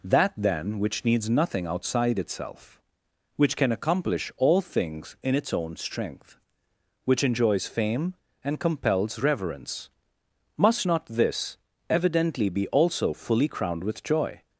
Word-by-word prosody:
'That, 145 Hz, -, +4 dB
then, 100 Hz, 0 st, -1 dB
which 105 Hz, +3 st, -1 dB
needs 115 Hz, -2 st, +2 dB
nothing 115 Hz, -, +1 dB
outside 120 Hz, +7 st, 0 dB
itself, 95 Hz, -, -7 dB, 0.5 s
which 145 Hz, -1 st, +3 dB
can 135 Hz, -4 st, +3 dB
accomplish 170 Hz, +10 st, -1 dB
all 165 Hz, +8 st, +5 dB
things 80 Hz, -, -4 dB
in 130 Hz, 0 st, +1 dB
its 140 Hz, -, -2 dB
own 80 Hz, 0 st, -2 dB
strength, -, -, -7 dB, 0.7 s
which 130 Hz, +1 st, +3 dB
enjoys 115 Hz, -6 st, +2 dB
fame 120 Hz, +12 st, -1 dB, 0.3 s
and 145 Hz, +2 st, -2 dB
compels 110 Hz, -, 0 dB
reverence, 95 Hz, -, -2 dB, 0.7 s
must 220 Hz, -2 st, +4 dB
not 170 Hz, -3 st, +1 dB
this 115 Hz, +1 st, 0 dB, 0.3 s
evidently 165 Hz, -, +2 dB
be 100 Hz, +2 st, -2 dB
also 165 Hz, +4 st, +3 dB
fully 120 Hz, +6 st, +1 dB
crowned 85 Hz, -, -4 dB
with 110 Hz, +2 st, -4 dB
joy?' 155 Hz, 0 st, -1 dB
120 Hz, 130 wpm, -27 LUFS, 100-155 Hz, 0.7 s, all